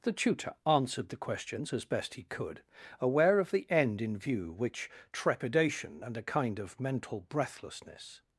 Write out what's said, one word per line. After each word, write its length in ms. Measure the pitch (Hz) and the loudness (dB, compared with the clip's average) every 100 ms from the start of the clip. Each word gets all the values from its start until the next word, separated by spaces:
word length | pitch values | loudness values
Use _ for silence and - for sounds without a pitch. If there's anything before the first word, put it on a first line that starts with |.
The 80 | - | -2
tutor 440 | - 247 - - - | 2 2 2 -2 -2
answered 440 | 156 151 127 - 92 | 4 4 4 -2 -6
the 80 | - | -6
questions 540 | - 107 - - 151 | -6 -6 -6 -6 -4
as 140 | 120 | -4
best 300 | - 110 - | -2 -2 -2
he 80 | - | -12
could, 400 | 87 - 87 80 _ - - - | -10 -6 -6 -8 _ -20 -20 -2
aware 380 | 127 143 170 202 | 2 6 6 6
of 140 | 180 | 2
the 180 | 196 - | 0 4
end 320 | 165 131 104 | 4 4 2
in 160 | 113 104 | -2 -2
view 340 | 143 117 82 | 0 -2 -2
which 380 | 85 120 - - - - | -2 -4 -4 -10 -14 -12
trepidation 920 | - 165 127 127 160 160 - - - | -2 0 0 2 4 4 0 -8 -10
and 140 | 113 117 | -8 -8
a 60 | |
kind 360 | 107 160 123 104 | -2 0 0 -2
of 220 | 95 - | -8 -4
mental 400 | 131 131 - 107 | -2 -2 -4 -8
breathlessness. 1000 | 90 147 131 - 80 - - - - - _ | -4 -2 -2 -4 -14 -14 -16 -18 -18 -20 _